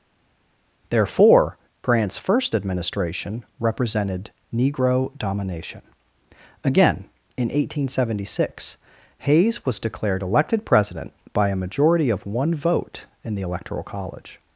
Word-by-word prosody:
Therefore -, -, +5 dB, 0.3 s
Grant's 110 Hz, -5 st, +2 dB
first 210 Hz, -, +1 dB
administration 95 Hz, +2 st, -2 dB, 0.2 s
represented 105 Hz, -4 st, -1 dB, 0.2 s
"Negro 130 Hz, +2 st, +1 dB
Domination." 95 Hz, -, -5 dB, 0.8 s
Again, -, -, +4 dB, 0.3 s
in 120 Hz, -2 st, -2 dB
eighteen 145 Hz, -1 st, -1 dB
seventy 115 Hz, -6 st, 0 dB
six, -, -, -4 dB, 0.4 s
Hayes 175 Hz, +11 st, +3 dB
was 125 Hz, -6 st, 0 dB
declared 100 Hz, -2 st, -3 dB
elected 150 Hz, -, +1 dB
President 105 Hz, -1 st, +2 dB, 0.2 s
by 100 Hz, -1 st, +2 dB
a 100 Hz, -, -2 dB
majority 145 Hz, -, +2 dB
of 100 Hz, -4 st, -2 dB
one 130 Hz, +11 st, 0 dB
vote 170 Hz, +3 st, -2 dB, 0.2 s
in 110 Hz, -3 st, -5 dB
the 100 Hz, -, -4 dB
electoral 90 Hz, -1 st, -6 dB
college. -, -, -10 dB
115 Hz, 110 wpm, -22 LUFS, 100-140 Hz, 0.8 s, Therefore